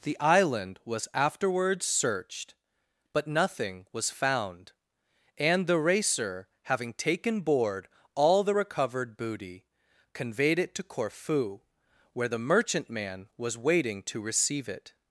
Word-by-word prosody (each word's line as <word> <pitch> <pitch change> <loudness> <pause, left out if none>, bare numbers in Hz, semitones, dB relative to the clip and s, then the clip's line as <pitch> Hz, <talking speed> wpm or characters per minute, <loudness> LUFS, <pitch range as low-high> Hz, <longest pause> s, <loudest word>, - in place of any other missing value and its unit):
The 150 - -5
island 145 - +4
was 115 -2 -4
afterwards 185 +6 +1
searched, - - -1 0.6
but 150 0 -1
nothing 125 - -1
was 115 -1 -1
found, 105 -10 -2 0.7
and 175 +4 +3
the 175 -1 +4
Racer, 160 - +1 0.2
having 120 -3 -2
taken 195 +7 -1
board 115 - 0 0.3
all 175 +8 +6
the 205 0 +1
recovered 130 - -2
booty, 105 -6 -9 0.5
conveyed 140 +9 +1
it 180 - -1
to 195 - -5
Corfu, 140 - -4 0.5
where 120 0 -2
the 120 -1 -3
merchantman 115 - 0
was 120 -1 -4
waiting 115 - +1
to 115 - -6
receive 120 +6 +1
it. - - -11
135 Hz, 125 wpm, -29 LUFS, 110-170 Hz, 0.7 s, all